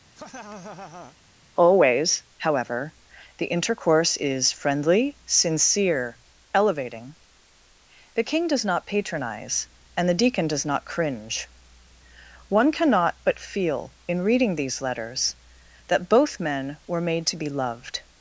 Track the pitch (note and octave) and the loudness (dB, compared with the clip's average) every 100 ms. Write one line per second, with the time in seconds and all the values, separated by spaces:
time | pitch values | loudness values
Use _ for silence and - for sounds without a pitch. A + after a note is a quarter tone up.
0 | _ - D4 B3+ G#3 G#3 F#3+ F3 F#3 F3 | _ -20 -16 -16 -14 -14 -14 -14 -14 -16
1 | C3 - _ _ _ - F3 F#3+ C#3 B2 | -18 -20 _ _ _ 6 8 8 6 6
2 | D#3+ - - _ E3 C#3 A#2 B2 D3+ - | 2 -2 -6 _ 0 0 -2 -6 -6 -12
3 | - - - - - F3 E3+ A3+ - D#3+ | -20 -20 -20 -8 -2 -2 -2 0 4 4
4 | E3 - C#3+ C3 C3 - D3 C#3+ D3+ F#3+ | 4 -2 -2 0 -2 0 -2 0 2 2
5 | C#4 - - - E3+ D#3 - G3+ F#3+ D3 | 2 -6 -2 0 0 0 0 2 0 0
6 | B2 - _ _ _ G3 G#3 D3+ B2 A2+ | -4 -10 _ _ _ 2 2 0 -6 -10
7 | B2+ D#3 _ _ _ _ _ _ _ - | -16 -18 _ _ _ _ _ _ _ -20
8 | - - A3+ D#4 E4+ C4+ G#3 F3 - G3+ | -6 -4 -2 -2 0 0 0 -2 0 -4
9 | G3+ D#3+ A#2+ A2 - - - - - - | -2 -6 -6 -8 -6 -6 -8 -18 -8 -2
10 | F3+ F3 B3 B3 D#3+ D3 D3 C#3 - - | 0 2 2 2 -2 -2 -2 -4 -4 -4
11 | D#3 A#2+ A2 - - - - - - - | -4 -4 -8 -10 -10 -20 -20 -20 -20 -20
12 | - - - - - G3 C#4 D4+ D#4+ G3+ | -20 -20 -20 -20 0 2 2 2 2 4
13 | E3+ - - - - G3+ F3 C3 D#2+ - | 2 0 -2 -2 -6 -2 0 -2 -6 -14
14 | - F3 F#3+ B3 A#3+ D#3 C3+ - C3+ A#2+ | -6 -2 0 2 2 0 -4 -4 -6 -6
15 | A2+ B2+ - - - - - - - - | -8 -6 -6 -6 -20 -20 -20 -20 -2 -2
16 | F3+ A#3 D4 - D#3+ C#3 C3+ D3 - E3+ | 4 4 4 -2 -4 -4 -6 -10 -6 -4
17 | E3+ E3 D#3+ E3 D3+ C#3 B2+ A#2 - - | -2 -2 -4 -6 -6 -4 -4 -6 -12 -14
18 | - _ | -16 _